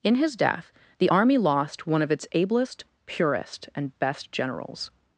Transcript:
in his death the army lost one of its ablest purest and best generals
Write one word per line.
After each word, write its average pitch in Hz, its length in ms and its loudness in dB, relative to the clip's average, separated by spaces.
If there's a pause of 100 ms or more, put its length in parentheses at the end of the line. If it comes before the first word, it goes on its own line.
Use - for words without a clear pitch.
in 220 120 4
his 285 200 0
death - 360 -2 (260)
the 180 140 4
army 233 280 6
lost 147 480 0
one 156 160 2
of 151 100 0
its 147 200 0
ablest 220 540 -2 (200)
purest - 720 -4
and 143 240 -6
best - 320 -4
generals - 600 -8 (260)